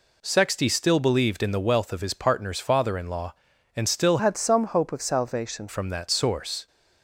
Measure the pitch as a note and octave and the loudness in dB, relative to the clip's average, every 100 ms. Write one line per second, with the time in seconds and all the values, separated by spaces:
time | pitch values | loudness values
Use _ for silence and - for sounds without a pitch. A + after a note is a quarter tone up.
0 | _ _ - - F#3+ - A#2 - E3+ E3 | _ _ 0 2 2 0 0 2 2 4
1 | C3+ B2+ A#2+ G2 G#2+ G2 G2+ A#2+ G#2 F2 | 4 4 2 0 -2 0 2 2 0 -6
2 | F#2+ - C3 - G2+ F2+ - C3 A2+ F#2 | -6 0 0 0 -4 -6 0 2 2 -4
3 | F2 F2 F2 - _ _ _ - A2+ - | -4 -6 -8 -12 _ _ _ -4 -2 2
4 | F3 E3 G#3+ - - A3+ A3 F3 D#3 C#3+ | 2 4 2 0 2 2 2 0 0 -4
5 | - C3+ B2 B2 A#2 - G#2 - F#2+ F2 | -2 0 0 -4 -6 -8 -8 -6 -4 -6
6 | E2+ - C3 E2 - - - _ _ _ | -4 0 0 0 -6 -10 -12 _ _ _